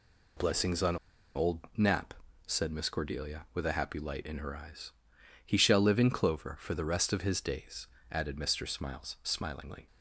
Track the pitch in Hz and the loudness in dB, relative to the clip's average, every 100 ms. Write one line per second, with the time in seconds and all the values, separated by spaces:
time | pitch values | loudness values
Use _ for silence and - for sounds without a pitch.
0 | _ _ _ - 87 82 92 85 90 87 | _ _ _ -2 0 2 0 2 2 0
1 | _ _ _ 67 85 82 - - 104 95 | _ _ _ 0 2 2 -6 4 4 4
2 | - - - - - - 80 78 - - | -2 -18 -18 -20 -6 -2 0 -2 -2 -2
3 | 76 67 73 78 - 90 80 78 71 73 | -2 -4 -6 -8 -6 -2 0 0 -2 -4
4 | 73 71 - 76 73 73 78 80 - _ | -4 -6 -6 -6 -6 -8 -12 -14 -16 _
5 | _ _ - - - 101 - 101 104 104 | _ _ -20 -20 -2 2 6 8 6 6
6 | 123 - 87 78 - - - 82 78 90 | 4 4 2 2 -6 -12 -6 -2 0 0
7 | - 98 98 92 - - - - - - | 0 0 0 0 -2 -4 -8 -16 -16 -20
8 | - 80 73 71 71 - - - 71 65 | -6 -4 -4 -4 -2 -2 -4 -6 -6 -6
9 | - - - - 80 73 - 90 - - | -12 -10 -6 -4 -4 -6 -10 -14 -16 -20